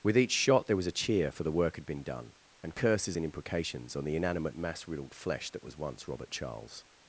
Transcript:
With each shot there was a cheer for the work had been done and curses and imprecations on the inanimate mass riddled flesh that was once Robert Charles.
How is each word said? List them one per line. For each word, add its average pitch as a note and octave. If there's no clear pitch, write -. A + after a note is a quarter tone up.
With G#2+
each B2+
shot -
there G#2+
was F2+
a F2
cheer F2
for -
the D#2
work E2
had D2
been C#2+
done B1
and E2
curses G#2+
and E2
imprecations D2+
on D2
the D2+
inanimate E2
mass E2
riddled C#2+
flesh -
that -
was -
once D2
Robert C2+
Charles. A1